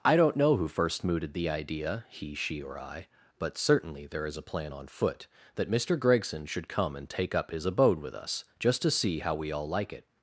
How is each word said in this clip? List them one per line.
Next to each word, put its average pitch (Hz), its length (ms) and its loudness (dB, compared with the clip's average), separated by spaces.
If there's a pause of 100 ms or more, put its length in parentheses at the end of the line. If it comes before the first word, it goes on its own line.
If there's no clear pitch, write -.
I 143 120 8
don't 165 200 6
know 143 200 6
who 87 120 0
first - 360 0
mooted 80 320 0
the 85 120 0
idea, 78 600 -4
he, 76 240 -10
she, 73 260 -6
or 69 200 -10
I, 69 260 -10 (320)
but 80 180 -4
certainly 78 520 2
there 78 180 -4
is 76 100 -6
a 80 60 -6
plan 76 320 -6
on 69 160 -10
foot - 400 -2 (300)
that 85 120 -2
Mister 117 280 0
Gregson 120 480 4
should 80 240 -6
come 80 260 0
and 71 140 -10
take - 260 -4
up 80 160 -2
his 80 140 -6
abode 95 360 4
with 67 140 -10
us, - 300 -8 (160)
just 123 220 2
to - 80 2
see 87 280 0
how 80 160 -2
we 78 160 -4
all 73 160 -4
like 95 260 -4
it. - 160 -16 (140)